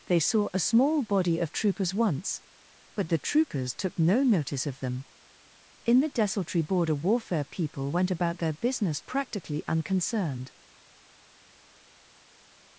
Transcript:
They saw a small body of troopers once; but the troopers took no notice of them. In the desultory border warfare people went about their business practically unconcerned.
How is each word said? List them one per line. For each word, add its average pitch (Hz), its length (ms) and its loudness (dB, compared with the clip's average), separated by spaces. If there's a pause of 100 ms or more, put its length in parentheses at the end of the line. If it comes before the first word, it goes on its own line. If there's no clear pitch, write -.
They 175 120 4
saw 208 340 2
a 202 60 0
small 277 440 2
body 180 360 2
of 165 120 -2
troopers 190 420 0
once; 196 480 -2 (540)
but 170 140 -2
the 165 100 2
troopers 139 560 0
took - 240 -4
no 185 240 4
notice 170 420 0
of 135 140 -4
them. 127 260 -4 (800)
In 240 140 6
the 302 100 2
desultory 196 540 0
border 165 320 0
warfare 170 480 0
people 143 480 -4
went 180 200 0
about 170 280 -2
their 160 140 0
business 196 480 -2
practically 220 680 -6
unconcerned. 160 840 -2 (2250)